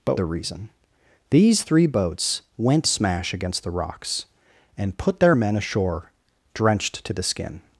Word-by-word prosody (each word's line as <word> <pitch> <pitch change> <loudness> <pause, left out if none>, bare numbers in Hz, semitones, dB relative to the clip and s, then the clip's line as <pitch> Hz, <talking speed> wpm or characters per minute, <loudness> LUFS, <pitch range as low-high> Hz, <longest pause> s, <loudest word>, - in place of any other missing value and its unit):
But, - - 0
the 95 - -1
reason, 85 +5 -7 0.6
these 210 +9 +6
three 165 +1 +4
boats 100 - -1
went 135 +7 +3
smash 90 -4 +1
against 90 -1 -4
the 85 - -7
rocks 85 -2 -5 0.5
and 95 -2 -5
put 195 0 -2
their 175 -1 +7
men 105 -3 +2
ashore, 95 -5 -3 0.4
drenched 110 -3 0
to - - -5
the - - -6
skin. - - -4
105 Hz, 155 wpm, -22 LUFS, 90-140 Hz, 0.6 s, their